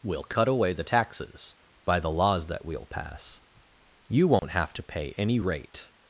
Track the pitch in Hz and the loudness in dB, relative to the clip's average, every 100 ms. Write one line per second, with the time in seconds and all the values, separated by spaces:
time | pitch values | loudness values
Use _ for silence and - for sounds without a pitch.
0 | 110 76 - 113 113 131 92 90 82 120 | -4 -4 -2 2 2 4 2 0 2 2
1 | 110 - - - - - _ _ - 90 | 2 -6 -12 -10 -12 -14 _ _ 0 2
2 | 80 80 98 92 80 82 80 73 - - | 2 2 4 2 -2 -8 -8 -10 -8 -10
3 | 76 - - - _ - _ _ _ _ | -10 -10 -10 -12 _ -20 _ _ _ _
4 | _ 113 180 110 80 92 78 - - 82 | _ 2 6 4 2 -2 -2 -6 -8 -6
5 | 71 - 104 123 92 76 - - - _ | -6 -2 0 2 0 -4 -6 -12 -12 _